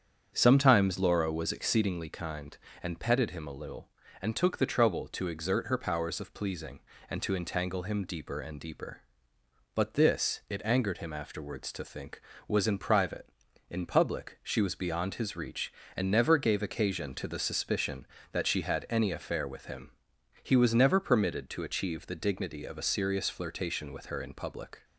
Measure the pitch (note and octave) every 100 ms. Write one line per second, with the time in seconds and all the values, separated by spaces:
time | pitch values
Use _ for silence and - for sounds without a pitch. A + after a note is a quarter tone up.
0 | _ _ _ - B2 C3+ C3+ A2 G2 F2+
1 | F#2 F2 D#2+ D#2+ E2 - - A2+ G2+ F2
2 | E2 - E2 D2+ D2 - - - F2 E2
3 | - B2 G2+ E2 D2+ C#2 D2 C2 - _
4 | - - G2+ - F3+ - C3 - A#2 E2
5 | C2+ - F2+ D#2+ E2 G2+ - C3 - E2+
6 | E2 - G2 - G2+ F2+ D2+ C#2 _ -
7 | - F2 - F#2 F2 F2+ F2+ F#2 F#2 G#2
8 | F#2 E2 C#2+ D2 C#2 D2 D#2+ - - -
9 | _ _ _ _ _ _ _ - G#2+ -
10 | D3+ D2 - - _ G2+ A2 B2+ G#2 F2
11 | E2 D2+ D#2 E2 D2 C2+ - - E2+ D2
12 | C#2+ - - - - G#2 G2 G2+ - G#2+
13 | F#2 - - _ _ _ _ F#2 F2 D3+
14 | D3 C#2+ - - - - G2 - F2 E2
15 | F#2 - A2 E2+ C2+ - - - - -
16 | F#2+ G#2 B2+ D#3 A#2+ G#2 G#2 - G#2 F2+
17 | D2 C2+ E2 - - - - G#2 - C2+
18 | - - - F2+ - F#2+ E2 D#2+ - A2+
19 | G#2+ E2 - E2+ C#2+ C2+ - C2 B1+ _
20 | _ _ _ _ - C3 A#2+ A#2 C3+ F#3+
21 | - A#2 F#2+ C#2+ C2+ - E2+ - F#2 D#2+
22 | - E2 G2+ F#2 F2+ D2+ C#2+ D#2 - -
23 | G2 G2 - - E2+ - F2 - D2 C#2
24 | - C#2+ C2+ - D#2+ A#1 A1 - _